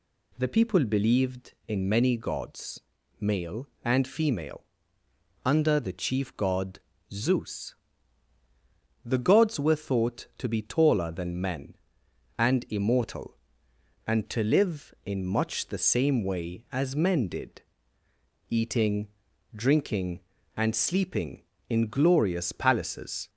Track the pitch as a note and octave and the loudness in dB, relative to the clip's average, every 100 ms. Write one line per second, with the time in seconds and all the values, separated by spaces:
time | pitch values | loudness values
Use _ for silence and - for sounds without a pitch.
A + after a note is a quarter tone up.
0 | _ _ _ - B2 A3 A#3 F3+ A#2 G#2 | _ _ _ -6 0 2 4 2 2 2
1 | G#2+ B2 C3 B2+ - _ - G2+ F#2+ A2 | 4 2 2 -4 -18 _ -6 -2 0 2
2 | B2+ A#2 - D2 B1 - - - _ _ | 2 0 -2 -4 -6 -12 -14 -16 _ _
3 | _ _ G#2 G2+ E2+ G2+ C#3+ _ A#2+ B2+ | _ _ -2 -2 -2 -6 -10 _ 0 0
4 | C3 - D#3 G2+ D2+ G1+ _ _ _ _ | 0 -2 -2 -2 -6 -12 _ _ _ _
5 | _ _ _ _ B2+ D#3 D3+ D3+ A2 F2 | _ _ _ _ 0 2 2 0 -2 -6
6 | - C3 C3+ - G2 F#2 F#2+ - _ _ | -4 -2 -4 -2 0 0 -2 -8 _ _
7 | _ G2+ B2 F3 E2 - - _ _ _ | _ -6 0 0 -2 -14 -16 _ _ _
8 | _ _ _ _ _ _ _ _ _ _ | _ _ _ _ _ _ _ _ _ _
9 | A#2 B2+ B2 G#3+ A3+ - D3 D#3 - B2 | -2 0 6 6 6 2 0 0 2 2
10 | A#2 - - - A2+ A2 - - D#3+ G#2+ | 2 -2 -20 -8 -2 -2 -2 4 4 4
11 | E2+ F2 F2 F2 F#2 D#2 D#2 - _ _ | 0 -4 -4 -2 -2 -4 -10 -20 _ _
12 | _ _ _ - A#2+ C3 - G#2 G2+ B2+ | _ _ _ -2 0 0 0 -2 2 2
13 | A2+ - - _ _ _ _ _ _ _ | 0 -8 -12 _ _ _ _ _ _ _
14 | - A2+ - A#2+ G#2+ D#3 G3 D3+ - - | -2 -2 0 -2 2 2 2 -2 -14 -14
15 | - G2 F#2 G#2 E3 - - G2 - B2 | -6 -4 0 -2 -2 -6 -6 -4 0 0
16 | C#3+ C3 F#2+ F#2 E2+ F#2 _ B2+ C3+ C#3 | 2 0 0 -2 -4 -10 _ -6 -4 0
17 | F3 F3 G2 E2 B1+ - _ _ _ _ | 2 2 0 -4 -8 -16 _ _ _ _
18 | _ _ _ _ _ A#2 A2+ A#2 G#2+ G#2 | _ _ _ _ _ -2 0 0 2 0
19 | G#2 _ _ _ _ G#2+ A#2 D3+ - G2+ | -6 _ _ _ _ -2 2 2 2 -2
20 | F2+ E2+ _ _ _ - A2 - - F#3 | -2 -6 _ _ _ -2 0 0 -2 0
21 | F#3+ A2 D#2 - _ _ _ A2+ A2 C3 | 0 -2 -4 -8 _ _ _ 0 0 2
22 | D#3+ F3 G#2 E2+ - - B2+ A#2+ D#2+ - | 4 4 2 -2 -6 0 2 2 -2 -10
23 | - - - | -10 -12 -12